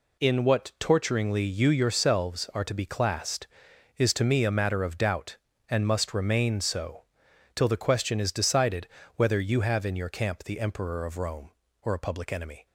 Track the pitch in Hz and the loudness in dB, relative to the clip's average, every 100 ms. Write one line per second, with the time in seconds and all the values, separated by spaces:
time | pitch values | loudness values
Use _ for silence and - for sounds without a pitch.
0 | _ _ 135 127 127 131 - _ - 160 | _ _ 2 4 4 2 0 _ 2 4
1 | - 120 107 104 101 95 135 147 123 - | 4 0 0 0 0 2 4 4 2 2
2 | 147 104 90 87 - 104 101 101 95 - | 2 2 0 -6 -6 -6 -4 -4 -6 -2
3 | 117 85 - - - - - - _ - | 0 0 -6 -10 -12 -20 -20 -20 _ 0
4 | 123 - 120 139 110 104 104 101 92 85 | 0 2 2 4 2 2 0 0 -2 0
5 | 110 90 - - _ _ _ 110 107 107 | 0 0 -6 -20 _ _ _ 0 2 0
6 | - 104 98 113 120 107 - 92 82 - | 0 -2 0 2 2 0 -2 -4 -8 -14
7 | _ _ _ _ _ - 123 110 - 123 | _ _ _ _ _ 0 2 2 2 0
8 | - 110 101 - - 135 127 92 - - | 0 -2 -2 -2 0 2 2 -2 -10 -20
9 | - - 117 104 95 123 107 113 98 92 | -18 0 2 2 0 0 2 0 -2 -4
10 | 87 - 107 90 - 104 107 - 90 85 | -6 -4 -4 -4 -8 -4 -4 -4 -6 -4
11 | 85 85 87 76 71 _ _ _ - 92 | -6 -4 -6 -6 -14 _ _ _ -4 -4
12 | - 87 87 92 80 73 _ | -4 -6 -6 -8 -8 -14 _